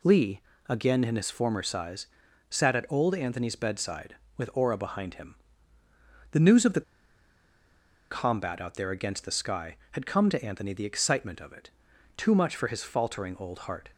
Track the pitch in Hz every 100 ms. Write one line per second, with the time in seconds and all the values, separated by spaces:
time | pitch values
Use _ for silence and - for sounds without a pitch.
0 | 170 196 104 101 _ _ - 120 127 127
1 | 117 113 98 - 120 104 - 95 85 95
2 | - _ _ _ _ - 139 123 - 143
3 | 170 185 127 123 117 - 113 104 - 78
4 | - - _ - 123 - 123 104 98 -
5 | 92 85 76 - _ _ _ _ _ _
6 | _ - - 151 165 233 240 170 - _
7 | _ _ _ _ _ _ _ _ _ _
8 | _ - 123 110 92 85 90 - 95 95
9 | 104 98 - - - 95 82 - _ -
10 | 131 196 208 - 110 95 98 95 104 -
11 | - 139 98 85 78 - - _ _ _
12 | _ - - 202 165 - 123 110 - 123
13 | 113 - 92 90 92 87 - 87 -